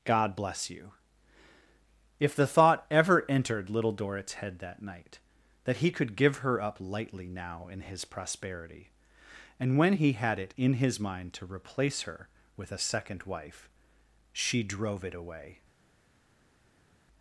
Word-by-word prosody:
God 110 -4 +3
bless 100 -2 -4
you!' - - -16 1.3
If 145 0 +2
the 145 -2 +4
thought 160 +2 +7
ever 160 +3 +7
entered 115 -8 0
Little 115 +1 0
Dorrit's 100 -1 -6
head 100 -3 -9
that 90 +1 -13
night, 95 -5 -15 0.5
that 125 -1 0
he 170 +3 +3
could 145 - -3
give 140 +1 +5
her 130 -3 0
up 105 0 -4
lightly 95 -1 -8
now 90 -1 -11
in 95 0 -11
his 95 -3 -9
prosperity, 90 -3 -9 0.7
and 130 +2 +2
when 170 +6 +7
he 155 -8 +4
had 110 -3 -1
it 95 - -9
in 130 +1 +3
his 125 -3 +1
mind 90 -3 -7
to 95 -2 -12
replace 130 +9 -2
her - - -13 0.3
with - - -12
a - - -7
second - - -3
wife, - - -11 0.6
she 120 -2 +1
drove 100 -1 -5
it 90 -1 -7
away. 85 -2 -14
105 Hz, 150 wpm, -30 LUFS, 95-130 Hz, 1.3 s, thought